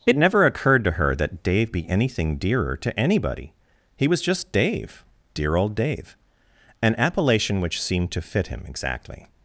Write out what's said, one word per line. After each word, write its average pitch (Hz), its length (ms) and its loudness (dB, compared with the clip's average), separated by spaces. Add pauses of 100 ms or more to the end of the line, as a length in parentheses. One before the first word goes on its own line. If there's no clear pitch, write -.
It 233 100 4
never 185 280 4
occurred 131 400 2
to 90 60 4
her 71 240 0
that 78 280 -4
Dave 107 300 0
be 80 180 -4
anything 85 500 0
dearer 92 400 -2
to - 200 -4
anybody. 139 540 -2 (440)
He 139 120 0
was 170 120 0
just - 320 -4
Dave 156 500 -2 (320)
dear 76 200 0
old 101 200 0
Dave, 110 420 -4 (640)
an 113 160 2
appellation 120 640 2
which 87 220 -4
seemed 87 280 -2
to 87 120 -6
fit - 240 -2
him - 200 -10
exactly. - 600 -10 (160)